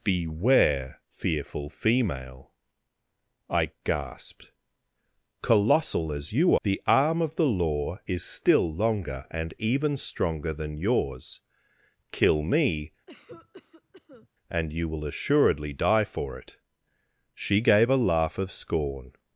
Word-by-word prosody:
"Beware, 85 Hz, -, +1 dB
fearful 75 Hz, -1 st, -4 dB
female!" 70 Hz, -, -2 dB, 1.0 s
I -, -, 0 dB
gasped. -, -, -4 dB, 0.9 s
"Colossal 105 Hz, -, +2 dB
as 75 Hz, +4 st, -3 dB
you 165 Hz, +9 st, +4 dB
the 100 Hz, -2 st, -1 dB
arm 160 Hz, +5 st, +3 dB
of 160 Hz, -1 st, -2 dB
the 165 Hz, -, +2 dB
law 85 Hz, -, -1 dB
is 90 Hz, -3 st, -1 dB
still 85 Hz, -, +3 dB
longer 90 Hz, -9 st, -2 dB
and 80 Hz, 0 st, -5 dB
even 140 Hz, +6 st, 0 dB
stronger 80 Hz, -, -2 dB
than 75 Hz, 0 st, -6 dB
yours. 75 Hz, -, -2 dB, 0.7 s
Kill 75 Hz, -1 st, +3 dB
me, 80 Hz, -, 0 dB, 1.6 s
and 80 Hz, -2 st, -2 dB
you 85 Hz, +1 st, -3 dB
will 80 Hz, -1 st, -5 dB
assuredly 75 Hz, -, +1 dB
die 110 Hz, +9 st, +3 dB
for 105 Hz, -, -6 dB
it!" -, -, -18 dB, 0.8 s
She 100 Hz, 0 st, +1 dB
gave 115 Hz, +2 st, +5 dB
a 135 Hz, -, +5 dB
laugh 85 Hz, -10 st, +1 dB
of 95 Hz, 0 st, -3 dB
scorn. 70 Hz, -4 st, -3 dB
85 Hz, 110 wpm, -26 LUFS, 75-115 Hz, 1.6 s, gave